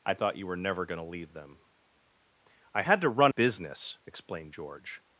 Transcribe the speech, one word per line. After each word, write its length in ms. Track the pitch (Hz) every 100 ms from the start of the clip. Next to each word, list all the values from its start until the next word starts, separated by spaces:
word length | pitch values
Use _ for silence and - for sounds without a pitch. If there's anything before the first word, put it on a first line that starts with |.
I 80 | -
thought 240 | 95 101 71
you 100 | 92
were 100 | 90
never 280 | 95 90
going 140 | 87 85
to 60 |
leave 280 | 82 87 80
them." 260 | 78 73 73 _ _ _ _ _ _ _ _ _ _ _
"I 80 | 104
had 200 | 98 202
to 80 | 165
run 240 | 117 143
business," 680 | - 123 98 80 - - - -
explained 480 | - - 87 78
George. 520 | 73 73 71 62 - _